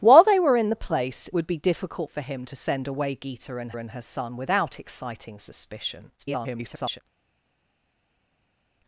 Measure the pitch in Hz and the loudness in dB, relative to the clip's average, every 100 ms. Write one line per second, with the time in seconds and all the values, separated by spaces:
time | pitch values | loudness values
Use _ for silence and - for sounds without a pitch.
0 | 208 285 392 392 339 240 214 220 - 156 | 12 10 10 4 4 4 2 -2 0 0
1 | 127 - - 175 165 160 180 165 175 - | 0 -4 -2 -4 -2 0 0 0 -4 -8
2 | 156 - 127 131 127 131 - 135 131 139 | -8 -8 -8 -10 -8 -6 -2 -2 -4 -4
3 | 143 135 139 123 - 123 120 117 117 117 | -4 -4 -8 -8 -8 -8 -8 -8 -10 -8
4 | 117 - 120 123 131 196 156 - - - | -6 -4 -6 -6 -2 0 0 -6 -8 -8
5 | 123 113 - 104 - - - 107 - - | -8 -10 -12 -12 -10 -8 -10 -10 -10 -12
6 | 110 - - 135 120 117 120 - 123 - | -18 -14 -6 -6 -4 -6 -8 -6 -8 -8
7 | _ _ _ _ _ _ _ _ _ _ | _ _ _ _ _ _ _ _ _ _
8 | _ _ _ _ _ _ _ _ | _ _ _ _ _ _ _ _